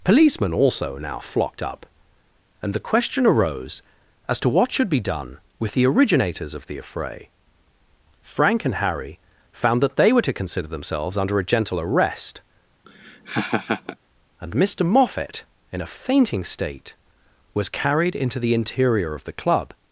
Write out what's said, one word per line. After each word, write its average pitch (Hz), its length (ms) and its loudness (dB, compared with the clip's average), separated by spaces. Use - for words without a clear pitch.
Policemen 226 500 4
also 85 440 2
now 71 220 -8
flocked - 420 -2
up, - 240 -8
and 101 120 -4
the 104 60 -2
question 240 480 0
arose 80 560 2
as 123 100 0
to 127 100 2
what 180 220 2
should 247 160 0
be 147 120 0
done 73 380 -6
with 110 140 -4
the 127 120 4
originators 127 680 2
of - 140 -10
the 73 100 -8
affray. 65 500 -8
Frank 196 420 0
and 117 120 0
Harry 80 440 -4
found 120 300 2
that 139 160 0
they 208 160 4
were 247 80 4
to 143 120 -2
consider 87 340 -6
themselves 78 500 -4
under 98 200 0
a 92 80 0
gentle 104 360 0
arrest, 117 580 -2
and 87 120 -8
Mister 170 300 2
Moffat, 202 600 0
in 90 100 -6
a 87 60 -6
fainting 240 580 0
state, - 500 -8
was 104 160 0
carried 156 440 0
into 123 240 -2
the 117 140 2
interior 113 640 2
of 73 100 -12
the - 80 -10
club. 127 400 -2